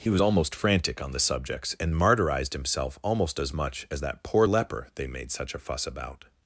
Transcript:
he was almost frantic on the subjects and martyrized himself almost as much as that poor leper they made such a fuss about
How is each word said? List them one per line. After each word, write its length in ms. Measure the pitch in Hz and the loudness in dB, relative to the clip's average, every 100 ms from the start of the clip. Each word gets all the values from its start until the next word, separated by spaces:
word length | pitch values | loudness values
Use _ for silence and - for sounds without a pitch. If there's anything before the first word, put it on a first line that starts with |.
he 80 | 117 | 2
was 140 | 95 | 4
almost 340 | 101 98 80 | 6 4 2
frantic 480 | - 104 95 - - | 0 2 4 2 -4
on 80 | 67 | -6
the 80 | 65 | -2
subjects 560 | - 67 65 64 - - | 0 -2 -4 -8 -8 -4
and 120 | 82 | 0
martyrized 600 | 80 92 117 82 69 69 | 4 4 6 2 0 -4
himself 480 | 71 67 - 67 - | -6 -4 -2 -4 -4
almost 380 | 98 110 87 - | -2 0 0 -2
as 120 | 69 | -4
much 360 | 76 71 - - | -2 -4 -6 -8
as 100 | 71 | -6
that 220 | 69 - | -6 -8
poor 240 | - 110 | 0 4
leper 440 | 107 107 113 58 60 - | 6 4 0 -6 -10 -8
they 100 | 67 | -8
made 260 | 64 60 | -8 -8
such 220 | - 62 | -8 -6
a 40 | - | -8
fuss 280 | - 67 - | -8 -6 -6
about 400 | 67 62 65 - _ | -8 -10 -12 -20 _